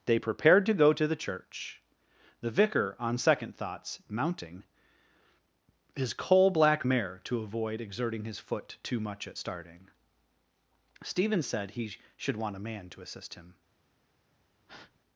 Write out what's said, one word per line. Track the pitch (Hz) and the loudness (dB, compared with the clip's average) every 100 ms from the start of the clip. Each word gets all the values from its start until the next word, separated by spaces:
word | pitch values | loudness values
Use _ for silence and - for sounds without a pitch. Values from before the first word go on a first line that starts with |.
They | - 117 | 4 2
prepared | 113 104 151 190 | 2 6 8 8
to | 196 | 6
go | 202 147 | 6 6
to | 151 | 6
the | 151 | 0
church; | 156 - 92 _ - - - _ _ _ _ - _ | -2 -4 -8 _ -14 -14 -14 _ _ _ _ -20 _
the | 117 | -2
vicar, | 110 214 135 101 - | 2 4 4 0 -2
on | 117 123 | -2 2
second | - 147 110 | 4 2 0
thoughts, | - 98 90 - - _ | -8 -8 -8 -12 -16 _
mounting | 107 143 - 82 90 - _ _ _ _ _ _ _ _ _ _ _ _ | -4 -4 -4 -10 -16 -20 _ _ _ _ _ _ _ _ _ _ _ _
his | - 123 | -6 -4
coal | - - 185 190 | -4 4 6 6
black | 175 151 151 | 6 4 4
mare | 127 127 95 92 | 2 0 0 -8
to | - 120 | -4 -4
avoid | 107 113 110 110 | -2 -4 -4 -4
exerting | 107 101 120 110 | -8 -4 -4 -4
his | 107 104 | -8 -10
foot | - 107 - - | -6 -6 -6 -16
too | - 120 | -6 -4
much | 107 101 95 | -4 -6 -10
at | - | -10
starting. | - 90 82 87 95 _ _ _ _ _ _ _ _ _ _ _ | -8 -8 -12 -20 -20 _ _ _ _ _ _ _ _ _ _ _
Stephen | - - 214 208 | -6 -2 0 0
said | 143 110 98 | 0 -4 -4
he | 120 110 - - | -6 -8 -10 -20
should | _ - 110 | _ -6 -4
want | 110 | -6
a | 98 107 | -6 -8
man | 107 90 | -10 -12
to | - | -16
assist | 90 98 - | -14 -14 -14
him. | 90 87 85 _ _ _ _ _ _ _ _ _ _ _ - - _ _ | -16 -18 -20 _ _ _ _ _ _ _ _ _ _ _ -20 -20 _ _